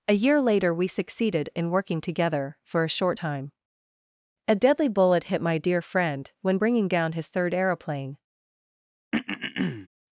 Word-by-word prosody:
A 205 - +5
year 275 +8 +4
later 200 -8 +3
we 180 +2 0
succeeded 190 -3 0
in 170 0 -2
working 185 -2 -1
together 155 -4 -1
for 165 -1 0
a 160 - -2
short 180 +3 +1
time. 145 -4 -6 1.0
A 220 - +5
deadly 285 +8 +4
bullet 185 -6 +4
hit 180 -3 -2
my 165 -1 +1
dear 175 +2 0
friend 165 -7 -2
when 190 0 +1
bringing 220 -1 +2
down 165 -3 0
his 160 -2 -4
third 180 -1 -1
aeroplane. 150 -7 -2
180 Hz, 150 wpm, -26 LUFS, 160-195 Hz, 1.0 s, A